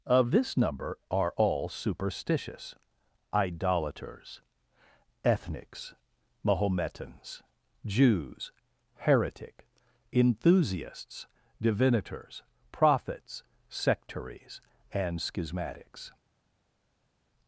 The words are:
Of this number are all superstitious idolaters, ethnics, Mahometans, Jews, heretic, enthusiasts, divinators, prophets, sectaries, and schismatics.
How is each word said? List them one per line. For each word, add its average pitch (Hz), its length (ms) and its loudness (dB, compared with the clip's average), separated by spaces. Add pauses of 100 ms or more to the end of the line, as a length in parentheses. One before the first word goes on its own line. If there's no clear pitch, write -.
Of 123 260 4
this 247 260 2
number 80 400 -2 (140)
are 92 260 0
all 87 320 2
superstitious - 1040 -4 (580)
idolaters, 87 1080 -2 (840)
ethnics, - 680 -2 (500)
Mahometans, 90 1000 -2 (420)
Jews, 101 680 2 (440)
heretic, - 720 -2 (440)
enthusiasts, 123 1160 2 (340)
divinators, 110 800 0 (300)
prophets, - 720 0 (260)
sectaries, - 920 -4 (320)
and 87 280 -2
schismatics. - 920 -8 (1400)